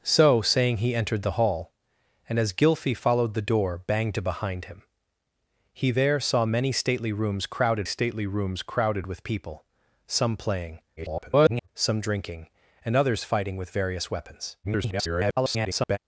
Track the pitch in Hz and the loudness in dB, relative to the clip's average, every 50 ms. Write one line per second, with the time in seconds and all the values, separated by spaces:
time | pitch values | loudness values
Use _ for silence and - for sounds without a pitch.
0 | _ - - - 156 151 131 113 104 - - 135 123 123 120 95 117 123 120 117 | _ 2 4 6 8 8 6 6 4 2 2 2 2 2 2 2 0 0 0 0
1 | 110 - 117 104 98 101 90 - 117 107 87 80 80 - _ _ _ _ _ _ | 0 0 -2 0 0 -2 2 2 2 2 2 -2 -6 -10 _ _ _ _ _ _
2 | _ _ _ _ _ - 117 117 113 104 - - 143 160 160 - - 139 120 - | _ _ _ _ _ -2 0 0 0 0 2 4 4 4 4 2 -2 -4 -4 0
3 | - 123 123 123 120 113 101 110 104 - 117 110 98 90 87 87 - - 107 107 | 2 2 2 2 2 0 -2 -4 0 2 2 2 2 0 -2 -6 -2 -2 -2 0
4 | 110 110 95 113 90 92 85 - - 98 92 90 87 - 82 - _ _ _ _ | 0 -2 -2 -2 -2 -2 -4 -2 -4 -4 -4 -6 -8 -12 -16 -18 _ _ _ _
5 | _ _ _ _ _ _ _ _ _ _ _ _ _ _ _ - - 131 117 127 | _ _ _ _ _ _ _ _ _ _ _ _ _ _ _ 0 0 2 2 4
6 | 135 143 147 139 - - - 120 113 110 110 120 131 135 123 - - - 127 117 | 2 2 2 0 0 0 2 2 2 2 2 2 0 0 -2 0 0 0 0 0
7 | 113 113 104 101 110 104 98 98 95 - - - 127 117 113 110 95 - - - | -2 -4 -2 0 0 0 0 -2 -4 -6 -2 0 2 2 2 0 -2 -6 -2 -2
8 | 123 120 113 110 107 98 98 104 101 95 92 90 - - - 123 113 110 104 98 | -2 -2 -2 -4 -4 -2 -2 -2 -2 -2 -4 -6 -8 -4 -2 0 0 0 0 -2
9 | 85 92 90 - _ - 113 98 - 82 78 - _ _ _ _ _ _ _ _ | -4 -6 -8 -8 _ -6 -6 -4 -6 -10 -14 -14 _ _ _ _ _ _ _ _
10 | _ - - - 127 117 110 - - 110 98 92 85 82 82 - _ _ _ - | _ -6 -2 0 0 0 -2 -2 -2 -2 -2 -2 -4 -8 -12 -16 _ _ _ -12
11 | 82 - 80 - - - - 143 104 101 113 120 _ _ _ - - - 110 110 | -8 -6 -6 -8 -4 2 4 6 6 6 4 0 _ _ _ -4 -2 0 0 -2
12 | 104 107 104 98 - - 87 82 82 - _ _ _ _ _ _ - 117 113 135 | 0 -2 -4 -4 -4 -8 -12 -12 -14 -20 _ _ _ _ _ _ -4 0 2 2
13 | 143 135 113 - - - 117 107 98 98 95 95 90 - - 104 95 92 90 87 | 4 2 0 -2 0 0 0 0 0 -2 -4 -6 -8 -4 -2 -2 -2 0 -2 -4
14 | - - - 87 - - - - - - - _ - 101 107 104 90 - 95 98 | -4 -4 -6 -6 -6 -10 -16 -14 -14 -14 -14 _ -6 -2 -2 0 0 0 -2 -2
15 | - 85 85 85 98 101 - 131 131 - - 113 110 104 - - 123 - - 101 | -2 -2 0 0 0 0 2 0 0 0 0 -2 -2 -2 -2 -2 0 0 -2 -2
16 | _ | _